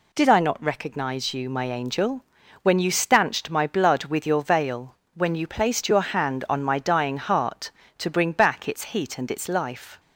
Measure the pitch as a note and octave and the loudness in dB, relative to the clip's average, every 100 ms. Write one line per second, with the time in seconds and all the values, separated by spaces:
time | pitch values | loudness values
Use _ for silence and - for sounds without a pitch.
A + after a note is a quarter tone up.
0 | _ - C4+ G3+ D#3+ - D3+ - C#3+ C#3 | _ 2 6 6 4 0 -4 -4 -8 -6
1 | C3 C3 - C3+ B2+ C3 B2+ B2 B2 - | -4 -4 -6 -6 -4 -4 -4 -4 -4 -2
2 | G#3 C4 _ _ _ - F#3+ F#3 F3+ F3+ | -2 -2 _ _ _ -2 2 4 2 -2
3 | - A#3 F3 - - D#3+ D3+ F#3+ F3+ C#3+ | 4 4 4 -4 -4 -2 0 2 4 2
4 | C#3 D#3 D#3 D3+ C#3+ E3+ C#3 B2 C3 _ | 0 -4 0 -2 2 0 0 -6 -10 _
5 | _ E3 F3 E3 D#3+ - A3 A#3 - G3+ | _ -4 -2 -2 -6 -2 0 0 2 2
6 | F3+ G3 D3 C3 - C#3+ C#3 C#3 F3+ E3+ | 2 0 0 -2 -2 -2 0 0 2 0
7 | C#3+ C#3 - F3+ A#2+ - - _ _ _ | 0 -4 0 0 0 -6 -16 _ _ _
8 | E3+ F3 E3+ D#3+ G3 - - - - G#3+ | -2 0 0 2 2 2 -8 -8 -6 -6
9 | C3+ - B2 - - F3+ C3+ B2 - - | -6 -8 -6 -6 -4 -4 -4 -10 -18 -20
10 | _ | _